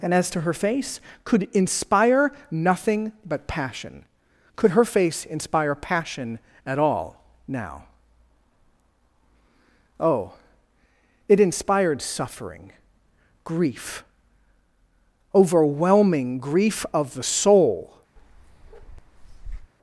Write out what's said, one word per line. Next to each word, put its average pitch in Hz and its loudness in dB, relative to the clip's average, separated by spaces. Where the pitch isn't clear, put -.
And 175 -2
as 180 2
to 180 -4
her 165 -2
face, 226 -4
could 202 0
inspire 240 2
nothing 185 -2
but 151 -6
passion? 113 -8
Could 214 4
her 220 4
face 180 0
inspire 151 -2
passion 139 -6
at 135 -4
all 117 -2
now? 87 -10
Oh, 123 -2
it 202 6
inspired 185 2
suffering, 98 -10
grief, 165 -4
overwhelming 165 4
grief 170 0
of 143 -2
the 127 -10
soul! 143 4